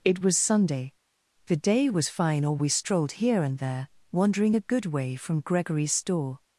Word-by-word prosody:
It 185 0 +2
was 190 -2 +4
Sunday. 160 - +2 0.5
The 175 - +1
day 205 - +2
was 165 - 0
fine, 155 -5 0
or 150 +1 0
we 145 0 -1
strolled 160 -2 +1
here 225 -3 +1
and 135 -2 -3
there, 130 0 -6 0.2
wandering 205 +4 +2
a 225 - +2
good 250 0 -2
way 135 -6 -4
from 155 +4 -4
Gregory's 160 -3 -1
store. 145 -8 -1
165 Hz, 180 wpm, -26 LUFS, 145-195 Hz, 0.5 s, was